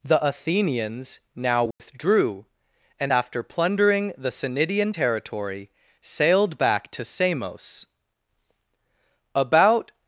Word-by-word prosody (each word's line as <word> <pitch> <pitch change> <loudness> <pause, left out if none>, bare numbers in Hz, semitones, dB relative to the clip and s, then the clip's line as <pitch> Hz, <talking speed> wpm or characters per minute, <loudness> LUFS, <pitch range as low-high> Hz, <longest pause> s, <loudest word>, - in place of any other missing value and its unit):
The 150 +1 +3
Athenians 135 - -2 0.2
now 120 -1 +1
withdrew, 120 - -1 0.6
and 140 -1 0
after 125 -1 0
plundering 200 - +1
the 130 -1 -3
Cnidian 160 - 0
territory 105 - -3 0.3
sailed 200 +3 +3
back - - +1
to - - -4
Samos. 180 -8 -2 1.5
About 160 - +4
140 Hz, 90 wpm, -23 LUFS, 120-190 Hz, 1.5 s, About